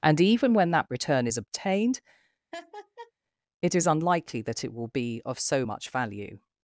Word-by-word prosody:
And 155 0 +5
even 230 +7 +5
when 185 -5 +4
that 160 - +2
return 125 0 0
is 115 0 -1
obtained, 195 - -1 1.6
it 175 +1 +1
is 175 -1 +3
unlikely 160 -5 +1
that 115 +1 -6
it - - -7
will 115 0 -8
be 120 -2 -5
of 130 0 -7
so 135 -3 +1
much 105 -3 -8
value. 105 -6 -6
140 Hz, 165 wpm, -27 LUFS, 115-175 Hz, 1.6 s, And